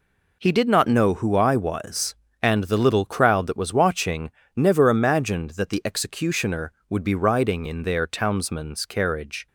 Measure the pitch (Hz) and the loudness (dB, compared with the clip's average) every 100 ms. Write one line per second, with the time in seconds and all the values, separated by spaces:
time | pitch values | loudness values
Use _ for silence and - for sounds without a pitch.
0 | _ _ _ _ 180 180 240 190 131 120 | _ _ _ _ 0 2 4 2 4 4
1 | 104 90 110 98 117 131 85 80 - - | 4 2 0 2 4 2 -2 -6 -8 -8
2 | - - _ _ 117 107 92 107 127 110 | -8 -10 _ _ 0 0 0 2 2 2
3 | 98 - 123 101 87 - 90 113 180 175 | -2 2 2 4 -2 -4 -2 2 2 0
4 | - 80 78 _ _ - 175 160 131 113 | -4 -4 -8 _ _ 0 2 4 4 4
5 | 123 156 113 90 80 85 98 101 104 - | 2 0 -2 -4 -4 -6 -4 -4 -4 -6
6 | - - 165 165 110 85 78 _ _ 104 | -10 -6 -4 -2 -2 -4 -8 _ _ -4
7 | 90 95 101 120 117 87 80 82 87 85 | -2 0 2 2 0 -2 -6 -6 -2 -2
8 | 82 - 107 101 - 80 78 76 - - | -2 -2 -2 -2 -4 -6 -8 -10 -8 -4
9 | 92 78 71 - - | -2 -4 -8 -14 -14